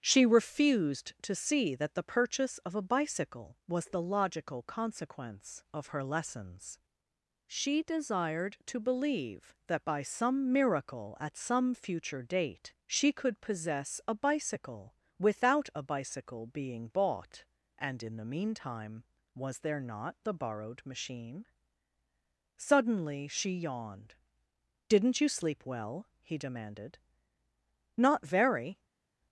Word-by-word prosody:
She 265 -2 +9
refused 230 - +5
to 200 - -3
see 260 - +2
that 150 +3 -3
the 180 - -2
purchase 250 +2 +1
of 180 - -9
a 210 - -1
bicycle 255 +10 -1
was 175 -2 -1
the 185 - -2
logical 170 -9 -1
consequence 140 - -7
of 150 -1 -8
her 145 -2 -4
lessons. 120 - -6 0.7
She 295 +3 +1
desired 195 - -1
to 250 - -4
believe 255 - -1
that - - -1
by 150 -3 -1
some 255 - +1
miracle 140 - +2
at 150 0 -7
some 250 +1 +2
future 165 - -5
date 180 +9 -3
she 290 0 +5
could 255 -6 -2
possess 160 -9 -3
a 225 - 0
bicycle 290 +7 -2 0.2
without 245 +8 +4
a 150 - -6
bicycle 130 -4 -6
being 125 -3 -7
bought 195 - -1 0.3
and 130 -3 -4
in 110 0 -8
the 110 - -10
meantime 120 - -5 0.3
was 130 -2 -6
there 150 -2 -2
not 110 -5 -7
the 215 -2 -1
borrowed 115 -5 -7
machine? 130 - -9 1.1
Suddenly 190 - +3
she 195 +6 0
yawned. 115 - -7 0.7
"Didn't 235 +6 +6
you 300 - +6
sleep 160 - -2
well?" 130 - -7
he 160 - -6
demanded. 110 -7 -9 1.0
"Not 265 +5 +6
very." 195 -2 +3
165 Hz, 125 wpm, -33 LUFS, -, 1.1 s, She